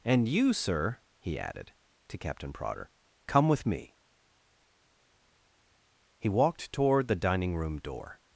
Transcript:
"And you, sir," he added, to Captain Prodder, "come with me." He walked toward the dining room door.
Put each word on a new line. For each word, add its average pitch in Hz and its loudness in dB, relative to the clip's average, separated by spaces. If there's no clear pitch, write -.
"And 120 4
you, 226 2
sir," 92 0
he 78 -4
added, 50 -10
to - -12
Captain 71 -8
Prodder, 53 -8
"come 143 4
with 151 2
me." - -2
He 113 -2
walked 127 0
toward 135 2
the 117 2
dining 92 0
room 78 -2
door. 67 -12